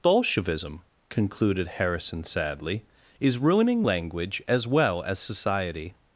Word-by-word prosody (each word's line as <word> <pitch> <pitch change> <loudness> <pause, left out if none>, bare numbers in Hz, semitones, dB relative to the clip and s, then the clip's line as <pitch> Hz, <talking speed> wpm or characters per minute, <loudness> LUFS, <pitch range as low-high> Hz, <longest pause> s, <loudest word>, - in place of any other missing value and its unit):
"Bolshevism," 95 - +2 0.3
concluded 100 -4 -1
Harrison 85 -2 -1
sadly, 85 +11 -3 0.3
"is 135 -3 +3
ruining 220 - +4
language 85 - -2
as 125 -1 +2
well 120 - +3
as 95 0 -3
society." 95 -5 -2
100 Hz, 105 wpm, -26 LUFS, 85-125 Hz, 0.3 s, ruining